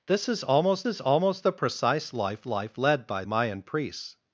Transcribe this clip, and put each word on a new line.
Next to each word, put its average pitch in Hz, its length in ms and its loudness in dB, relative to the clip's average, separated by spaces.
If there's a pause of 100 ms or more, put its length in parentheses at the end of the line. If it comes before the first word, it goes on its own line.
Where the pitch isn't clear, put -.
This 202 200 0
is 117 160 -2
almost 180 440 2
is 233 160 -4
almost 165 440 2
the 190 80 4
precise 135 600 -2
life 107 360 -4
life 110 360 -4
led 139 280 2
by 95 200 -4
Mayan 107 360 0
priests. - 540 -8 (180)